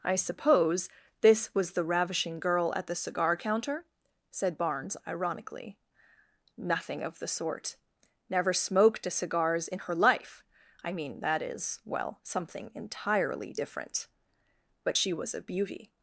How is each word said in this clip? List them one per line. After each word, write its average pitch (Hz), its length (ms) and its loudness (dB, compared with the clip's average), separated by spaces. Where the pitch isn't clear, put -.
"I 190 120 0
suppose 180 720 2
this 220 320 8
was 190 180 2
the 175 120 0
ravishing 170 560 0
girl 175 360 2
at - 120 -4
the 175 80 -4
cigar 170 420 0
counter?" 233 480 -2
said 180 260 -2
Barnes, 160 400 -2
ironically. 170 680 -6
"Nothing 165 460 -4
of - 160 -8
the 165 80 -6
sort - 480 -6
never 180 240 2
smoked 208 520 6
a 180 60 -2
cigars 165 560 0
in 185 120 -6
her - 160 -4
life 202 480 2
I 175 80 -4
mean, 151 280 -6
that 156 220 0
is, - 440 -6
well, - 380 -4
something - 500 -8
entirely 196 800 -4
different. - 540 -6
But - 140 0
she 190 180 0
was - 220 -6
a - 60 -6
beauty! - 500 -6